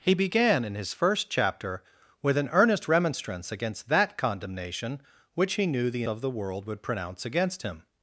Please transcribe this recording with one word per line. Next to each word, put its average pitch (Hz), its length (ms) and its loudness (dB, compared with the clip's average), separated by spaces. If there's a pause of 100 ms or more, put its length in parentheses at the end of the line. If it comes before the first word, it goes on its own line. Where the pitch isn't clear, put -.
He 190 140 4
began 190 500 4
in 104 80 -4
his 101 200 -6
first 196 360 0
chapter 95 540 0 (400)
with 143 120 4
an 143 160 0
earnest 208 360 4
remonstrance 151 640 0
against 107 380 -6
that 190 280 2
condemnation 101 840 -4 (340)
which 185 180 0
he 202 140 0
knew 123 240 0
the 123 140 -2
of 110 160 -4
the 135 80 -2
world 98 360 -4
would 107 160 -8
pronounce 95 440 -6
against 170 360 -2
him. 82 220 -8 (180)